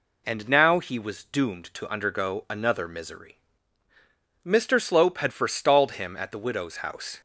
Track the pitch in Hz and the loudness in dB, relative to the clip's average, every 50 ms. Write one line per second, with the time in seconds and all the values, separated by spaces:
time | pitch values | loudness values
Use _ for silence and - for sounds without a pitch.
0 | _ _ _ _ _ 117 117 107 104 117 139 143 156 165 175 180 - - 131 117 | _ _ _ _ _ -8 -8 -8 -2 4 6 6 8 6 6 2 0 -4 -8 -6
1 | 104 107 95 - - _ - 139 139 120 92 87 82 - _ - - - 107 104 | -6 -8 -10 -10 -16 _ 0 0 0 0 -2 -8 -14 -16 _ -12 -8 -8 -6 -2
2 | 101 101 95 101 95 95 95 101 - _ 104 104 110 120 120 - 85 85 82 82 | -2 -2 -2 -2 -2 -2 -2 -6 -6 _ -8 -2 0 0 0 0 -4 -8 -8 -12
3 | 82 80 - - - - - _ _ _ _ _ _ _ _ _ _ _ _ _ | -12 -12 -16 -18 -20 -20 -20 _ _ _ _ _ _ _ _ _ _ _ _ _
4 | _ _ _ _ _ _ _ _ _ 175 196 226 226 - 262 233 - - 180 160 | _ _ _ _ _ _ _ _ _ 0 0 0 2 2 0 0 2 4 4 6
5 | 170 185 180 - 147 131 - - 123 110 - - - 151 143 143 139 131 - - | 6 6 2 -2 -4 -4 -2 -2 -4 -4 -4 0 4 6 6 6 4 2 -2 -10
6 | 98 87 92 82 98 - - 107 104 123 113 98 90 82 - - - 78 - - | -8 -8 -8 -10 -10 -10 -10 -6 -6 -4 -4 -4 -6 -6 -10 -10 -10 -10 -10 -10
7 | - - - - | -14 -14 -14 -14